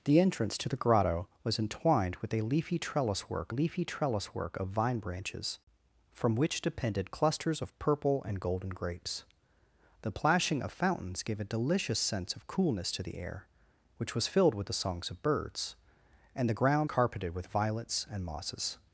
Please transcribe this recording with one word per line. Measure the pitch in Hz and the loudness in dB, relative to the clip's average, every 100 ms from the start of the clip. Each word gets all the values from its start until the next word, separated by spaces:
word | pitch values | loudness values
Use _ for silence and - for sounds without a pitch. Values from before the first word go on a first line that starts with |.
The | - 151 | 6 6
entrance | 185 - 107 - | 6 2 -4 -2
to | - | -4
the | 123 | 0
grotto | 117 110 90 85 92 _ | 6 6 6 2 -4 _
was | - 110 | -2 0
entwined | 107 - 165 139 92 - | -2 2 4 4 2 -2
with | 107 | -4
a | 113 | -2
leafy | 110 147 - 170 | 0 0 0 -4
trellis | - 151 123 95 - | -2 0 0 -2 -4
work | 90 - | -6 -4
leafy | 120 160 - 170 | -2 0 -2 -6
trellis | - 143 104 - | -2 0 0 -4
work | - 85 - | -6 -6 -4
of | 95 | -2
vine | 101 117 123 | 2 2 0
branches, | 95 90 95 95 98 - _ _ _ _ _ | -4 -6 -6 -6 -8 -10 _ _ _ _ _
from | - 120 | 0 2
which | 113 160 - | 4 2 0
depended | 170 - 123 98 95 | -2 -2 -2 -2 -4
clusters | - 156 - 165 156 | 2 2 2 -2 -2
of | - _ | -6 _
purple | - 147 143 139 | 0 2 2 0
and | - 98 | -2 -4
golden | 90 92 95 | -2 -2 -4
grapes; | 92 90 87 - - - _ _ _ _ _ _ _ | -6 -6 -6 -8 -10 -12 _ _ _ _ _ _ _
the | 110 | -6
plashing | - 151 175 - 147 | 0 2 4 2 0
of | 104 | -2
fountains | - 190 - 92 90 | -2 0 0 -4 -6
gave | - 104 | -4 -4
a | 101 | -2
delicious | 113 127 190 - 110 | -2 2 0 0 -2
sense | - 104 87 | 0 -2 -4
of | - - | -8 -4
coolness | - 180 101 - | 0 2 0 -4
to | - | -6
the | 92 85 | -6 -6
air, | 87 92 - _ _ _ _ _ | -8 -8 -12 _ _ _ _ _
which | 117 | -4
was | 123 - | -2 0
filled | 190 175 | 4 4
with | 104 | 4
the | 98 - | -4 -4
songs | 98 87 - | -4 -4 -8
of | 90 | -4
birds, | 147 127 82 - - - _ _ _ - _ | -2 0 -2 -8 -10 -12 _ _ _ -20 _
and | - 117 | -2 -2
the | 104 | 2
ground | 131 147 | 4 4
carpeted | 151 - 120 101 92 | 2 2 2 0 -6
with | 87 90 | -6 -2
violets | 104 107 110 - - - | 0 0 -2 -4 -6 -4
and | 104 | -6
mosses. | 87 76 - - - - _ | -4 -6 -8 -8 -8 -8 _